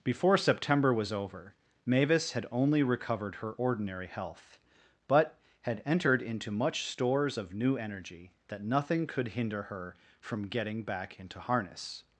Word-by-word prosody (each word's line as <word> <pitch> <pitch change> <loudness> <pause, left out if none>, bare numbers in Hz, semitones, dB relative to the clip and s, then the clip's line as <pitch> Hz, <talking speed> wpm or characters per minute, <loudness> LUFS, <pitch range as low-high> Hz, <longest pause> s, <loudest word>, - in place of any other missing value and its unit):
Before 180 +11 +5
September 145 -7 +4
was 110 -2 -1
over 100 -2 -7 0.3
Mavis 155 +6 +4
had 120 - -4
only 140 +4 +4
recovered 115 -6 -1
her 110 0 -6
ordinary 105 -7 -2
health, - - -10 0.5
but - - +5 0.3
had 115 -3 -4
entered 145 -5 +4
into 110 -1 -6
much 155 +10 0
stores 135 0 0
of 95 -4 -7
new 130 +5 +1
energy 90 -5 -10 0.2
that 105 -1 -9
nothing 145 +7 +1
could 125 -5 -3
hinder 105 -4 -3
her 90 -3 -10 0.2
from 105 -3 -6
getting 110 0 -3
back 95 -1 -7
into 95 -1 -13
harness. 100 -10 -3
115 Hz, 150 wpm, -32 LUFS, 100-135 Hz, 0.5 s, Before